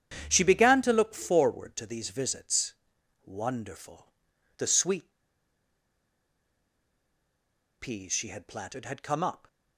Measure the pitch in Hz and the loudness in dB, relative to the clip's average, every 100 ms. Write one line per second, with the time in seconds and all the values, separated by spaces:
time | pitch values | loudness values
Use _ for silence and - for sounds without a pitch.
0 | _ - - - 180 185 233 269 247 226 | _ -14 0 4 6 8 8 6 4 2
1 | 214 - - 170 131 98 95 - 107 117 | 2 -4 2 4 4 0 -12 -12 -10 -8
2 | 95 104 127 - - - - _ _ _ | -8 -6 -6 -6 -4 -2 -2 _ _ _
3 | _ _ - 98 117 127 101 82 - 85 | _ _ -16 -6 -4 -6 -10 -14 -20 -20
4 | _ _ _ _ _ _ 123 - 170 190 | _ _ _ _ _ _ 0 0 2 -4
5 | _ _ _ _ _ _ _ _ _ _ | _ _ _ _ _ _ _ _ _ _
6 | _ _ _ _ _ _ _ _ _ _ | _ _ _ _ _ _ _ _ _ _
7 | _ _ _ _ _ _ _ _ - 107 | _ _ _ _ _ _ _ _ -10 -10
8 | 92 - 110 101 - 110 95 135 113 139 | -6 -6 -6 -12 -12 -12 -12 -12 -12 -12
9 | - 147 175 - _ _ _ | -4 -2 -2 -6 _ _ _